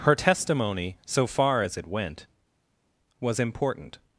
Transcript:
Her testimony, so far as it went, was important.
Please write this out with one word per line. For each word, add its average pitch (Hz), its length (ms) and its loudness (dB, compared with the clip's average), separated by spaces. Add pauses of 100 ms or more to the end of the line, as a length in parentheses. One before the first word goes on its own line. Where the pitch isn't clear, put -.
Her 147 140 6
testimony, 107 800 0 (100)
so 131 200 2
far 135 380 2
as - 160 -2
it - 100 -10
went, 87 380 -6 (920)
was 117 200 0
important. 120 580 -4 (220)